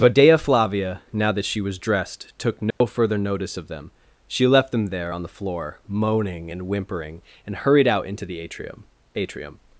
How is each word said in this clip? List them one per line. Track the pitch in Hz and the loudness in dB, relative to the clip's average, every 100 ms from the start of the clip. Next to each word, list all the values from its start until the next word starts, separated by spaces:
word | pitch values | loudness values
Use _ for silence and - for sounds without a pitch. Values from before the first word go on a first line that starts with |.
But | 120 | 6
Dea | 107 147 | 8 8
Flavia, | 160 - 123 107 101 92 87 _ | 6 4 2 2 0 -4 -8 _
now | 107 107 | -2 0
that | 101 | 0
she | - 110 | -4 -4
was | 98 92 | -4 -4
dressed, | - 98 90 - - - | -2 -2 -2 -12 -20 -4
took | 120 - | -4 -2
no | 107 - 117 | -6 0 -2
further | - 113 104 | 2 0 0
notice | 101 98 92 | -2 -2 -4
of | - 78 | -8 -10
them; | 78 71 _ _ _ _ | -12 -14 _ _ _ _
she | - 127 | 0 4
left | 135 131 | 4 4
them | 120 104 | -2 -2
there | 90 87 | -4 -6
on | 87 | -6
the | 87 | -10
floor, | - 98 87 76 - - | -8 -6 -6 -8 -12 -8
moaning | 101 107 110 101 85 82 | -2 0 0 -2 -6 -10
and | 90 92 | -10 -4
whimpering, | 101 95 90 78 85 _ - - | -4 -4 -8 -8 -14 _ -18 -12
and | 95 | -4
hurried | 139 143 127 | 4 4 4
out | 104 - | 2 -2
into | 104 90 | -8 -8
the | 82 | -10
atrium | 82 - - - - _ _ | -10 -12 -14 -14 -20 _ _
atrium. | 110 95 - 73 - _ | -6 -6 -8 -14 -16 _